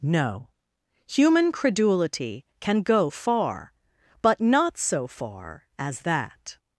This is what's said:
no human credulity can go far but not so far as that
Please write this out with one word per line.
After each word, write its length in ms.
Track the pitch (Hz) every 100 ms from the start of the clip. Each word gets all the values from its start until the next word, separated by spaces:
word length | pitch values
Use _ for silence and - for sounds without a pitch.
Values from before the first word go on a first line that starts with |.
no 480 | 139 165 127 127 - _ _ _ _ _ _
human 440 | - 302 330 339
credulity 920 | - 277 214 214 185 165 - 120 107 _ _
can 220 | - 214
go 280 | 196 220 151
far 640 | - - 240 156 90 - _ _ _ _ _
but 180 | 226 220
not 360 | 226 277 339 -
so 300 | - 160 127
far 600 | - 117 98 85 78 _ -
as 220 | 139 123
that 580 | 175 156 107 _ - - _